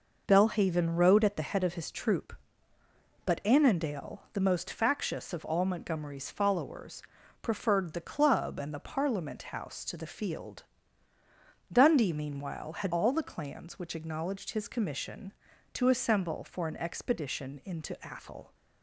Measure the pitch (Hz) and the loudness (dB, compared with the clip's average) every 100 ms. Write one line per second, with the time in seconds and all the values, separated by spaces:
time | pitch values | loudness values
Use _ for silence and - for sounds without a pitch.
0 | _ _ - 196 220 - 196 170 170 165 | _ _ 6 6 6 4 2 2 2 6
1 | 175 208 208 - 139 196 180 170 - - | 8 8 6 0 -2 0 0 -2 -8 -4
2 | - 202 - - _ _ _ _ _ _ | 0 0 -2 -18 _ _ _ _ _ _
3 | _ _ - 170 202 277 285 175 151 147 | _ _ -2 0 4 6 6 4 0 -6
4 | - 190 - 196 190 180 - - 226 285 | -10 -14 -8 0 2 0 -2 0 0 0
5 | - 139 - 160 - 165 185 180 - 160 | -4 -6 -6 -8 -4 -2 -2 -4 -4 -6
6 | 147 143 - - 202 190 143 - - - | -6 -10 -12 -2 0 0 -2 -8 -12 -16
7 | - _ - _ - 220 - 196 175 170 | -18 _ -20 _ -4 -2 2 2 0 -8
8 | - - 294 180 139 135 175 147 - - | -8 2 4 4 0 -6 -6 -6 -6 -2
9 | 285 208 156 123 - 113 82 - - 156 | 0 0 -4 -8 -8 -8 -8 -10 -10 -10
10 | 156 - 202 139 101 104 _ _ _ _ | -10 -6 -4 -4 -8 -14 _ _ _ _
11 | _ _ _ _ - _ _ 202 302 302 | _ _ _ _ -20 _ _ 6 8 6
12 | 202 151 151 139 139 135 - 160 160 170 | 4 0 -4 -4 -6 -6 -8 -4 -2 2
13 | 202 285 - - 143 - 160 - 175 165 | 2 2 -4 -8 -8 -8 -12 -10 -8 -6
14 | 160 156 170 196 - 220 - - 190 127 | -6 -4 -4 -6 -4 -6 -4 -4 -2 -4
15 | - 104 196 _ _ - _ - 247 247 | -8 -10 -12 _ _ -20 _ 0 2 4
16 | - 208 170 - - - 160 151 165 - | 2 0 0 -4 -6 -6 -4 -4 -8 -6
17 | - 196 143 - 135 143 - 170 - - | -4 -2 -2 -6 -8 -10 -8 -8 -8 -10
18 | - - - - - _ _ _ | -10 -12 -12 -14 -16 _ _ _